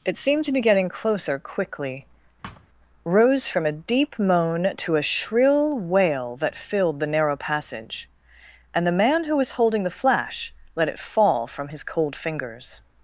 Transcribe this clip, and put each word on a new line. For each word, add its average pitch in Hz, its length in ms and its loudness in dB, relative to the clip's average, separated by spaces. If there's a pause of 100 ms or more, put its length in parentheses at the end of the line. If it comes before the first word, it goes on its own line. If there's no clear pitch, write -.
It 185 140 -4
seemed 302 280 0
to 285 60 0
be 269 100 0
getting 190 280 4
closer 180 480 -2
quickly, 135 680 -8 (960)
rose 240 460 4
from 160 160 0
a 151 80 2
deep 240 440 -2
moan 175 600 2
to 165 180 0
a 151 60 2
shrill 277 760 2
wail 165 600 0
that 151 180 -2
filled 170 440 -2
the 151 60 0
narrow 151 300 0
passage, 127 720 -6 (680)
and 175 140 2
the 175 60 2
man 277 320 2
who 302 100 0
was 269 160 2
holding 220 320 0
the 180 60 -2
flash - 640 -2 (200)
let 160 140 0
it - 120 -6
fall 139 480 0
from 143 200 -10
his 143 160 -10
cold 151 340 -4
fingers. 131 640 -8 (240)